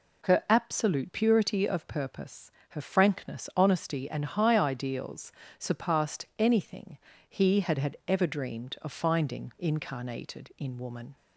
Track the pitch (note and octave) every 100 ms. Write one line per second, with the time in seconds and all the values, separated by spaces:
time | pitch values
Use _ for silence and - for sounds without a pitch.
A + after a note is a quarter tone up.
0 | _ _ - F#3 - A3+ - - G#3+ D3
1 | D#3 - A3 A3 G#3 G3 F#3+ F3 - D#3
2 | C3+ - - - - _ _ D#3 - -
3 | G3+ F#3 - C#3 - - G3 F#3 - C3+
4 | C3+ D3+ D3 G3+ A3 A3+ D3 C3 C3+ C3
5 | - - - - - - - E3 - D#3
6 | D#3 - - - A3+ A3+ - - - -
7 | - - _ - F#3+ G3+ F3 C#3+ C#3 -
8 | - F#3 E3+ D3 B2+ A2+ B2 - C#3+ -
9 | E3 E3 C#3+ A#2+ B2 - E3+ D3+ - B2
10 | B2 A#2+ - C3+ C3 - C#3 B2 B2 A#2+
11 | B2 C#3 _